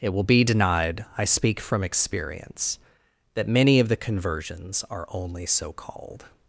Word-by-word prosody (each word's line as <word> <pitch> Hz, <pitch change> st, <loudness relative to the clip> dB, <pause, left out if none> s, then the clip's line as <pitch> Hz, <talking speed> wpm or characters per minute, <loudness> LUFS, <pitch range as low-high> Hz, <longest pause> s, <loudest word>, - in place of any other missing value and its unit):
It 100 Hz, -, -2 dB
will 100 Hz, +1 st, -2 dB
be 120 Hz, +4 st, +5 dB
denied, 90 Hz, -4 st, +1 dB
I 105 Hz, -, -1 dB
speak 110 Hz, +1 st, +2 dB
from 105 Hz, -3 st, -3 dB
experience, 90 Hz, -, -3 dB, 0.6 s
that -, -, -3 dB
many 130 Hz, +2 st, +6 dB
of 115 Hz, -, -1 dB
the 115 Hz, -, +1 dB
conversions 90 Hz, -1 st, -5 dB
are -, -, -9 dB
only 90 Hz, -1 st, -9 dB
so -, -, 0 dB
called. -, -, -16 dB
100 Hz, 155 wpm, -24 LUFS, 90-115 Hz, 0.6 s, many